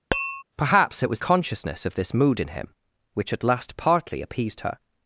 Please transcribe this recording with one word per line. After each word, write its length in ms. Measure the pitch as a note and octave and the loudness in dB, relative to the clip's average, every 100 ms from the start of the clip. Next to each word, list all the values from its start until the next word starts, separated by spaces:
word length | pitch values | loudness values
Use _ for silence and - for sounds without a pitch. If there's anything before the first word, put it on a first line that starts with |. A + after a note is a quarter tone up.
| _ C6+ C6+ - - - | _ -4 -4 -10 -16 -4
Perhaps 460 | C#3+ G3 E3+ - | 4 4 4 0
it 80 | C3 | -2
was 120 | G#2+ | -2
consciousness 640 | - F3+ E3+ - D2+ D2 F#2 | 2 2 2 -4 -4 -4 -4
of 80 | |
this 200 | - F#2+ | -2 0
mood 260 | A#2 C#3+ A2+ | 4 4 2
in 80 | D#2 | -2
him 200 | - - _ _ _ _ | -6 -10 _ _ _ _
which 200 | - - | -6 -4
at 100 | A#2 | 0
last 320 | A#2 B2 - - | 0 0 -4 -2
partly 460 | E3 E3+ - C2+ | 2 2 0 -10
appeased 380 | - - A2 - | -6 -4 -4 -4
her. 180 | - - _ _ | -6 -8 _ _